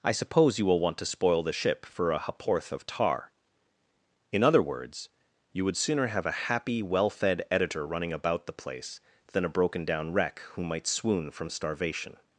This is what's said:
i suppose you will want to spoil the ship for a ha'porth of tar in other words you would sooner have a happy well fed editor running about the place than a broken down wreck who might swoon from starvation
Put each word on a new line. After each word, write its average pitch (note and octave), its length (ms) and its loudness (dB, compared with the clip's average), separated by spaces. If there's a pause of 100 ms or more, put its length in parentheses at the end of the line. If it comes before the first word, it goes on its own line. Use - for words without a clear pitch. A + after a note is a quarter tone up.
i - 80 2
suppose D#3 460 4
you G#2+ 80 2
will F#2 140 6
want E2+ 180 0
to - 80 -8
spoil E2+ 380 2
the D#2+ 100 -2
ship - 320 -2
for E2+ 260 -2
a D#2 60 0
ha'porth - 540 -2
of - 140 -10
tar - 460 -2 (1000)
in G2+ 120 2
other D3 180 6
words B1+ 480 -8 (420)
you F#2+ 140 -2
would F#2+ 120 2
sooner C#3+ 300 0
have G#2+ 180 -2
a D#2+ 60 0
happy A#2+ 500 -2
well F#2+ 280 2
fed F#2 420 0
editor F2 340 0
running E2 280 -4
about E2+ 340 -2
the - 60 -8
place - 480 -12 (320)
than F#2 120 0
a E2 60 -2
broken F2+ 340 0
down D#2+ 280 -4
wreck F2 280 -2 (120)
who F2+ 120 -6
might E2 220 -4
swoon F2+ 460 -2
from E2 180 -10
starvation D#2 680 -6 (240)